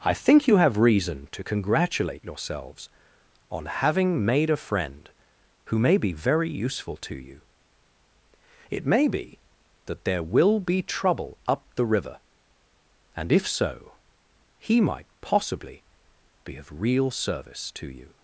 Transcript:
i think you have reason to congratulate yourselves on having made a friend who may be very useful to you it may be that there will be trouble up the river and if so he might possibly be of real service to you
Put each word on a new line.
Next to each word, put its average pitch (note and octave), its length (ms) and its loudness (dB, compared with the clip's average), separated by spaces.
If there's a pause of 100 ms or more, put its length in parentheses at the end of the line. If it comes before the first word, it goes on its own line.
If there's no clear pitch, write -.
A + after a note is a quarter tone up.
i F#2 120 2
think D4 320 6
you G#3+ 100 6
have C#3+ 200 4
reason F#2 540 4
to - 120 -12
congratulate G2+ 800 -2
yourselves D2 640 -10 (600)
on E2 140 -8
having D#3+ 600 0
made C#3+ 240 2
a D3+ 80 2
friend D2 520 -4 (560)
who A2+ 120 -2
may C3+ 200 4
be A2 140 0
very C#3+ 380 0
useful G#2+ 480 -6
to - 180 -10
you C2+ 260 -16 (1300)
it C#3+ 160 -6
may A#3 240 2
be - 300 -6 (480)
that - 180 -8
there F2+ 180 0
will D#3+ 380 4
be F3+ 200 -2
trouble - 560 -4 (100)
up C#3 160 -2 (120)
the B2 100 0
river G#2+ 320 0 (960)
and D#2+ 180 -4
if F#3+ 160 2
so - 460 -4 (640)
he A#3 220 2
might F2+ 280 0 (120)
possibly - 640 -4 (640)
be - 100 -10
of D2 240 -14
real B2+ 320 2
service B1+ 600 -8
to - 180 -12
you B1+ 340 -16